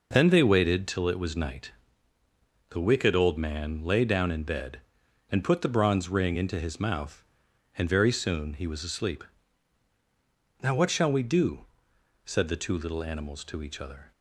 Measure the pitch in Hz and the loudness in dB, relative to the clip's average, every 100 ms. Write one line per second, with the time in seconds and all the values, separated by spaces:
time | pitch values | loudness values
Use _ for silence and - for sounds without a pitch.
0 | _ 127 170 175 123 95 85 90 95 - | _ 4 6 6 6 6 4 0 -2 -2
1 | 87 90 87 80 73 64 - - _ _ | -2 -2 -4 -4 -6 -8 -18 -20 _ _
2 | _ _ _ _ _ _ _ 90 90 131 | _ _ _ _ _ _ _ -2 2 4
3 | 113 90 90 78 78 76 76 78 80 104 | 4 4 2 2 -4 -4 -6 -6 0 0
4 | 120 95 90 80 78 76 65 67 _ _ | 2 2 0 -2 -4 -6 -8 -16 _ _
5 | _ _ _ 101 95 175 147 117 104 98 | _ _ _ -2 2 0 2 2 2 2
6 | 87 98 92 85 92 85 82 76 107 80 | 0 0 0 0 -2 -4 -6 -4 -4 -4
7 | 73 - _ _ _ _ _ - 85 95 | -6 -14 _ _ _ _ _ -6 2 4
8 | 113 123 104 82 76 76 87 78 85 - | 4 2 -2 -2 -4 -6 -6 -6 -8 -6
9 | 107 73 - _ _ _ _ _ _ _ | -6 -6 -14 _ _ _ _ _ _ _
10 | _ _ _ _ _ _ 131 131 175 - | _ _ _ _ _ _ -2 0 0 2
11 | 160 139 117 175 131 67 - _ _ _ | 2 2 2 2 2 -2 -16 _ _ _
12 | _ _ - - 80 82 - 87 82 82 | _ _ -4 -2 -2 -4 -4 -4 -4 -6
13 | 80 78 73 73 - 80 76 - 67 69 | -6 -6 -8 -12 -10 -10 -10 -12 -14 -14
14 | 69 _ | -20 _